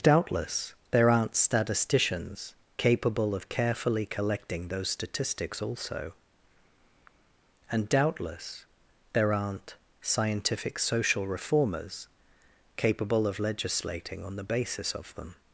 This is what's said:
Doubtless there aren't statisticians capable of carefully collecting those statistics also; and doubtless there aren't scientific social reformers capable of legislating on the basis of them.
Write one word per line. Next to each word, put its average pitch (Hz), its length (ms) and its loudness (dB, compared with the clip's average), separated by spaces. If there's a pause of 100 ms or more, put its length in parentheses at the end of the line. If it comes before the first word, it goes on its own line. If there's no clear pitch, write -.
Doubtless 147 680 4 (200)
there 117 180 8
aren't 113 240 4
statisticians 101 1200 0 (220)
capable 113 580 2
of 92 140 -6
carefully 117 580 0
collecting 98 640 -2
those 95 200 -4
statistics - 720 -4
also; 95 520 -6 (1600)
and 107 160 0
doubtless 135 760 0 (480)
there 107 200 4
aren't 101 440 -4 (240)
scientific 107 800 -2
social 110 480 0
reformers 92 800 0 (680)
capable 110 500 2
of 101 140 -2
legislating 90 840 -4
on 95 140 -8
the 98 80 -6
basis 113 500 -4
of - 220 -12
them. 87 200 -12 (180)